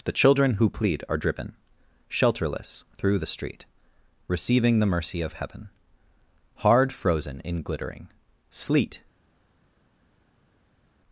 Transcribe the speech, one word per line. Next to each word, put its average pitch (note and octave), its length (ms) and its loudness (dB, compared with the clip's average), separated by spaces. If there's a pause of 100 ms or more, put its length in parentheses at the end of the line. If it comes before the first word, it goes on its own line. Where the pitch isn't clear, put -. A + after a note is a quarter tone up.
The - 80 -2
children C3+ 440 4
who G#2+ 120 4
plead F#2 420 -2
are D#2+ 80 0
driven, - 360 -4 (560)
Shelterless, - 760 -2 (120)
through G2 220 2
the D#2+ 60 -4
street, - 400 -8 (640)
Receiving A#2+ 500 2
the G#2+ 60 4
Mercy F2 360 -2
of D#2+ 120 -4
heaven - 360 -12 (880)
Hard C3 360 4
frozen D2 480 -2
in E2+ 220 -4
glittering - 440 -8 (420)
Sleet! - 520 0 (2000)